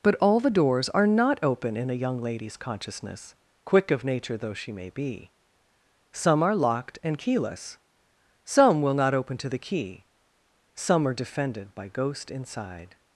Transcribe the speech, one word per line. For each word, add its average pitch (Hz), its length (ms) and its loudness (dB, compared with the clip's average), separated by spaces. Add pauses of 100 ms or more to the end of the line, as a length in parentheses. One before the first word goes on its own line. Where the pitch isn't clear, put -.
But 202 120 4
all 208 240 4
the 262 100 2
doors 135 400 2
are 208 180 4
not 233 360 2
open 120 340 0
in 123 120 -2
a 127 40 -2
young 127 260 -2
lady's 117 380 -6
consciousness, - 800 -10 (300)
quick 190 260 2
of 123 120 0
nature 123 340 -4
though 107 160 -8
she - 180 -12
may 92 180 -10
be: 135 420 -8 (800)
some 156 300 4
are 190 140 2
locked 123 480 0
and 156 140 -4
keyless, - 600 -4 (680)
some 240 380 6
will 139 140 2
not 135 180 4
open 131 240 -2
to 135 120 -8
the 127 100 -4
key, 95 460 -6 (680)
some 160 340 2
are 131 60 0
defended 117 600 -6
by 98 120 -10
ghost 135 440 -6
inside. 95 640 -12 (200)